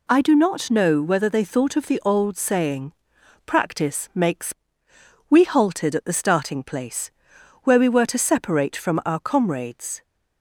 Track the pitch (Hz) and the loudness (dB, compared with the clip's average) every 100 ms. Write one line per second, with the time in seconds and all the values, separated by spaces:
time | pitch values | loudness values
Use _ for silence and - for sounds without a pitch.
0 | - 254 285 302 349 - - 220 180 151 | 2 2 4 4 4 0 -2 2 2 2
1 | 151 190 208 220 196 254 269 302 - 269 | 0 0 0 -2 -2 0 0 -2 -2 -2
2 | 202 202 202 196 - 190 156 135 139 _ | 0 0 -2 -4 -4 -2 -2 -4 -10 _
3 | _ _ _ _ - - - - 151 - | _ _ _ _ -2 -2 -2 -4 -4 -4
4 | - 185 175 - - - _ _ _ _ | -8 -2 -2 -2 -12 -14 _ _ _ _
5 | - _ _ 311 359 277 202 - 156 151 | -20 _ _ 4 6 2 0 -2 -4 -4
6 | - 175 - 165 - 139 - 139 123 - | -4 -4 0 0 0 -10 -8 -10 -10 -12
7 | - _ _ - - _ - 247 254 240 | -12 _ _ -20 -20 _ 2 4 4 2
8 | 233 247 - 285 - 151 139 - - 160 | 0 -2 0 0 0 -2 -2 -4 -2 -2
9 | - 160 - 285 220 135 120 - - - | -2 -6 -2 0 0 -2 -8 -12 -12 -12
10 | _ _ _ _ | _ _ _ _